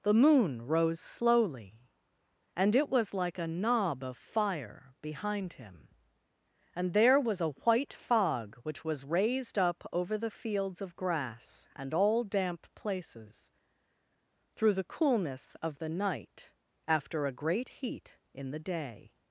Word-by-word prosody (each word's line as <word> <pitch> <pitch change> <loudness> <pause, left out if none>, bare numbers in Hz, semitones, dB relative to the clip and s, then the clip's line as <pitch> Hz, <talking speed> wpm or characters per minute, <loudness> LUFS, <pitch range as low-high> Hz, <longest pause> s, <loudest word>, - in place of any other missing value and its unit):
The 210 0 +4
moon 230 - +6
rose 165 +4 +2
slowly; 130 - 0 0.6
and 195 +5 +3
it 280 +2 +4
was 235 -7 +2
like 180 -2 -2
a 170 - -2
knob 180 - 0
of 130 -1 -7
fire 145 - -3
behind 190 +4 -4
him; 95 - -18 0.9
and 180 +1 -2
there 250 +6 +8
was 225 -8 -1
a 165 -3 0
white 230 - +2
fog 165 - +1
which 155 -1 -5
was 155 -4 -3
raised 220 - +1
up 175 -2 +1
over 180 +5 0
the 225 +1 -3
fields 200 -5 -3
of 180 -3 -7
grass 145 -11 -4
and 135 +2 -8
all 210 +7 +4
damp 190 -5 -3
places, 165 - -8 1.0
through 220 -1 +4
the 190 -2 -4
coolness 200 - 0
of 160 -3 -4
the 160 +1 -5
night 185 +2 -4 0.3
after 155 -1 +1
a 130 -2 -6
great 180 - -2
heat - - -7 0.2
in 135 0 -8
the 150 +3 -6
day. 155 - -7
180 Hz, 145 wpm, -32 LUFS, 150-215 Hz, 1.0 s, there